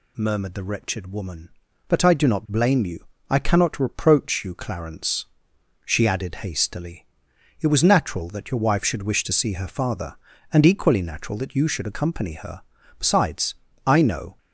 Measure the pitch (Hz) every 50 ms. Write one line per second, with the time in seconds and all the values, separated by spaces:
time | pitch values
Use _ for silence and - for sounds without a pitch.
0 | _ _ _ - 107 107 107 101 95 95 92 101 92 95 104 98 _ - - 110
1 | 92 92 98 104 95 92 87 80 82 - - _ _ _ _ _ _ _ 180 -
2 | - 180 170 135 151 131 107 95 - - 101 113 117 127 139 131 107 87 85 -
3 | - - _ _ _ _ 135 139 - - - 175 175 160 - - 135 120 _ -
4 | - 160 156 143 - - - - - 95 87 - - - 98 87 82 80 80 76
5 | - - - - - _ _ _ _ _ _ _ _ _ _ _ _ - - -
6 | 117 107 95 90 90 87 - - - 95 78 - - - - 90 87 87 87 -
7 | _ _ _ _ _ _ _ _ _ _ _ _ - 151 147 139 156 185 202 170
8 | - - - 90 85 85 98 104 - - 131 117 107 110 104 98 - - - 104
9 | 98 104 107 - - - - - - 117 95 87 95 90 - - 131 123 110 87
10 | 82 71 - - _ _ - _ _ - - 156 143 170 202 - - 165 127 98
11 | 87 82 78 78 - - 104 107 131 139 - 131 151 156 - - 101 110 - -
12 | 147 165 165 - 107 87 80 - - - - - - _ _ _ _ - - -
13 | - - - 190 120 80 - - - - - _ _ _ _ _ _ - 139 160
14 | 160 117 85 67 60 - - _ _ _